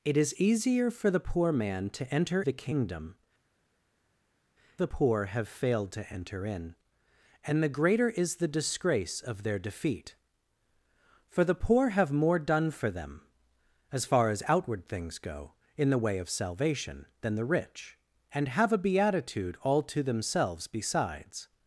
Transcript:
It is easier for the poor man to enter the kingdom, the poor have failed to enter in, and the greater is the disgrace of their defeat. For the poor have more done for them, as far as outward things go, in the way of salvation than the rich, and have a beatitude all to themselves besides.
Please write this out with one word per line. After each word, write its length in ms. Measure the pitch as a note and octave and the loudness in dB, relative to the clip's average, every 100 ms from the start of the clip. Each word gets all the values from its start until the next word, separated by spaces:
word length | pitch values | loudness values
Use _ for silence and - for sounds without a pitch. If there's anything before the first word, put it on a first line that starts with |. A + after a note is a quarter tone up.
It 140 | D3+ C#3+ | 2 2
is 160 | D3+ - | 2 2
easier 500 | G3 A3+ B3+ B3 A#3+ | 2 4 2 2 2
for 220 | A3+ G#3 | 2 2
the 80 | F3+ | 2
poor 320 | - F3 E3+ | 0 2 2
man 400 | C#3+ G#2 F#2+ G2 | 2 0 -2 -4
to 200 | - C3 | -6 -2
enter 300 | C#3+ E3+ F#3 | 0 2 0
the 140 | E3 | 0
kingdom, 640 | B2+ - D3+ A2 E2 D#2+ - _ _ _ _ _ _ _ _ _ _ _ _ _ _ _ - | -4 -4 -2 -2 -4 -10 -16 _ _ _ _ _ _ _ _ _ _ _ _ _ _ _ -4
the 100 | |
poor 420 | F3+ - C#3 G#2+ G2 | -4 2 4 4 0
have 200 | A2+ G#2+ | -4 -6
failed 460 | - B2+ A2+ G2 | -2 0 2 -2
to 200 | A2 G2 | -8 -10
enter 320 | F#2 F2 F#2+ | -10 -8 -6
in, 300 | G2+ F#2+ E2 - _ _ _ _ _ _ | -4 -6 -8 -14 _ _ _ _ _ _
and 180 | - D3+ | -2 0
the 60 | D#3 | 0
greater 400 | C3+ E3 A3 A#3+ | 2 2 4 2
is 280 | G3 F3 - | 0 -2 -2
the 120 | E3+ | -2
disgrace 720 | D3+ - - F3+ B2 E2+ - | -2 -2 -2 0 0 -2 -8
of 240 | B2+ G2+ | -8 -6
their 160 | G#2+ G2+ | -4 -2
defeat. 560 | G#2 - D#3+ A2+ - - _ _ _ _ _ _ _ _ _ _ _ | -4 -4 -4 -4 -8 -20 _ _ _ _ _ _ _ _ _ _ _
For 160 | - | 0
the 100 | F3 | 2
poor 360 | F3+ - A#3+ C4 | 2 4 4 4
have 200 | G3 E3 | 2 2
more 300 | D3 D#3 F3 | 4 4 2
done 320 | D3 D#3 D#3+ | 2 2 2
for 180 | - A2+ | 0 -4
them, 300 | F2+ C#2+ D2 _ _ _ _ _ _ _ | -4 -10 -12 _ _ _ _ _ _ _
as 120 | C3+ | -6
far 260 | - C3 A2+ | 2 2 4
as 120 | G#2 - | 0 0
outward 400 | E3+ F3+ G#2 - | 0 0 -8 -6
things 300 | G2 E2+ - | -8 -6 -8
go, 340 | F2+ D2 C#2+ _ _ - | -10 -10 -12 _ _ 0
in 140 | C#3 | 2
the 80 | C3 | 4
way 200 | A2 F#2+ | 2 -2
of 100 | F2+ | -4
salvation 800 | - F#2+ F2 D#3 C#3 - C#2 C#2 _ | -4 -4 0 -2 -2 -6 -12 -16 _
than 160 | A2 G#2+ | -2 0
the 80 | |
rich, 520 | A#2+ E3 - - - - _ _ _ | 2 0 0 -16 -20 -20 _ _ _
and 160 | C#3+ C#3+ | -2 0
have 240 | C3 A3+ | 2 2
a 60 | G#3+ | 2
beatitude 800 | F#3+ F#3 G#3 F#3 B2+ A2 F2+ - | 2 4 4 2 -2 -4 -4 -2
all 200 | C3+ D3 | 2 2
to 200 | D3 D3+ | 2 -2
themselves 640 | C3 A2+ G#2+ F3+ A2+ E2+ - | 0 0 0 0 0 -2 -6
besides. 800 | A2+ - E3+ G2+ D2+ - - - _ | -6 -2 0 -2 -4 -12 -16 -16 _